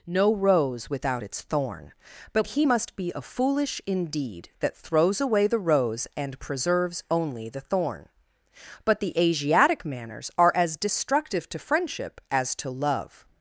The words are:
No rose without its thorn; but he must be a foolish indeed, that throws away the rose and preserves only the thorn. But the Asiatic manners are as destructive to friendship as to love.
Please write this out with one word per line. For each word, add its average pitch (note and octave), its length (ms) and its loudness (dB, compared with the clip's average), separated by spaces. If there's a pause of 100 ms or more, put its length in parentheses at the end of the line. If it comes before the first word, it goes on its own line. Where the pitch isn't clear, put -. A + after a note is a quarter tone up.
No F#3+ 260 4
rose E3+ 560 2
without C3 340 -2
its - 200 -10
thorn; G2+ 500 -4 (400)
but G#3+ 160 0
he D4+ 180 2
must B3 320 2
be F3 200 -4
a C#3 60 -4
foolish C#4 640 -2
indeed, D3+ 720 -4
that - 180 -2
throws E3+ 420 2
away A3 280 2
the A3 100 0
rose C3+ 580 0
and C#3 240 -6
preserves F3 720 -2
only C#3 400 -2
the C3+ 120 -10
thorn. C#3 480 -2 (760)
But G#3 140 2
the G3 180 -2
Asiatic E3+ 680 4
manners A#2+ 520 -10
are F3 180 6
as E3+ 220 0
destructive A#3 720 -2
to - 80 -8
friendship C#4+ 640 -4 (100)
as C3 260 0
to - 120 -8
love. C3 560 -4 (160)